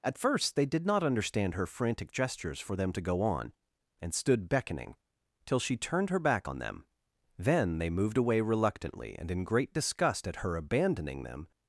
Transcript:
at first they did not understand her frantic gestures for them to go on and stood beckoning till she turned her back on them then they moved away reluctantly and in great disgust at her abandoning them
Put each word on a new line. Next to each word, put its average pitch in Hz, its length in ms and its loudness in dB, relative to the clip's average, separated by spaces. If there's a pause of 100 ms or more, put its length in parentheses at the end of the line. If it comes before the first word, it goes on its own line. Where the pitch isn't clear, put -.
at 131 140 -2
first - 380 0
they 143 100 4
did 165 200 -2
not 202 180 2
understand 107 500 2
her 87 140 0
frantic - 440 -2
gestures 90 480 -4
for - 160 -4
them 95 180 0
to 95 80 -4
go 90 200 0
on 73 320 0 (480)
and 87 120 -4
stood 113 360 2
beckoning 87 460 -2 (500)
till 131 140 2
she 120 180 -2
turned 185 320 0
her 185 100 0
back 147 300 2
on 69 100 -4
them 58 280 -8 (520)
then 92 400 2
they 82 120 0
moved 101 260 0
away 120 240 4
reluctantly 110 760 0
and 85 120 -6
in 90 140 0
great 113 300 0
disgust - 520 0
at 90 100 -4
her 87 200 -2
abandoning 80 680 0
them 64 240 -10 (200)